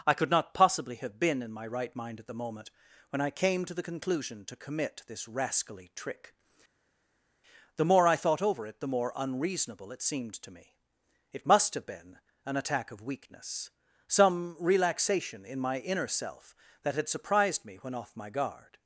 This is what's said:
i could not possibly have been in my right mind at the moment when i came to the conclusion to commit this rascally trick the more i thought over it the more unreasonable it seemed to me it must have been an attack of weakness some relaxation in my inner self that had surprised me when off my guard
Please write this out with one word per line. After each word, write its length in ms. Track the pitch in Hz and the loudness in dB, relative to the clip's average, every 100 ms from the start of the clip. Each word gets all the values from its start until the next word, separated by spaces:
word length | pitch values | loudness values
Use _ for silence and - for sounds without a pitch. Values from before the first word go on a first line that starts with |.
i 80 | - | 4
could 160 | 143 147 | 4 4
not 240 | 165 - | 4 2
possibly 420 | - 185 - 123 120 | 6 6 6 -6 -6
have 220 | 127 104 | -8 0
been 220 | 165 135 | 0 2
in 100 | 117 | -4
my 160 | 110 113 | -8 -6
right 280 | 120 127 | -4 -4
mind 240 | 123 117 110 | -6 -8 -10
at 80 | 117 | -10
the 60 | |
moment 380 | 117 120 107 104 _ _ - _ | -8 -8 -8 -16 _ _ -20 _
when 120 | 139 | -2
i 80 | 143 | -2
came 360 | - 190 185 | 2 2 2
to 80 | 180 | -2
the 100 | 175 | -6
conclusion 640 | 170 170 185 165 - 107 | -6 -6 -2 -2 -2 -10
to 100 | 98 | -14
commit 480 | - - 156 139 - - | -14 -8 -2 -4 -4 -14
this 200 | 110 - | -12 -8
rascally 640 | 117 127 - - 98 92 | -4 -2 -2 -4 -10 -14
trick 380 | - - - - _ _ _ _ _ _ _ _ _ _ _ _ - _ - | -10 -8 -10 -14 _ _ _ _ _ _ _ _ _ _ _ _ -20 _ 0
the 80 | |
more 220 | 160 185 170 | 6 8 8
i 100 | 165 | 6
thought 240 | 170 151 | 4 4
over 260 | 208 147 107 | 2 0 -6
it 140 | - | -6
the 60 | 139 | -2
more 260 | 127 120 | 0 -2
unreasonable 760 | 127 135 127 170 180 - 107 98 | -2 -4 -2 -2 -2 -6 -6 -12
it 120 | 127 | -6
seemed 300 | - 147 117 | -4 -4 -6
to 160 | - - | -10 -16
me 240 | 87 85 _ _ _ _ _ _ | -18 -20 _ _ _ _ _ _
it 140 | 135 147 | -8 4
must 280 | 208 - | 4 4
have 120 | 139 - | -4 -8
been 320 | 92 87 92 _ _ | -12 -14 -20 _ _
an 120 | 135 139 | -4 -4
attack 340 | 131 139 - | -2 -4 -4
of 120 | 107 | -10
weakness 680 | 113 135 - 104 - - - _ _ _ _ | -8 -10 -12 -16 -12 -10 -12 _ _ _ _
some 480 | - 196 175 175 165 | 6 6 6 -6 -2
relaxation 840 | 175 190 180 160 - 190 - 107 98 | 2 4 2 0 0 0 -2 -12 -8
in 120 | 135 | -4
my 200 | 131 131 | -2 -2
inner 280 | 117 190 127 | -4 -4 -2
self 480 | - 110 64 - _ - _ | -4 -6 -10 -20 _ -20 _
that 120 | 143 | -2
had 140 | 143 151 | -2 -4
surprised 560 | 156 - 208 202 - | -6 2 2 2 -2
me 120 | 107 95 | -8 -14
when 180 | 131 | -10
off 200 | 123 107 | -8 -10
my 140 | 113 107 | -12 -6
guard 440 | 123 127 - - - | -2 -2 -4 -20 -20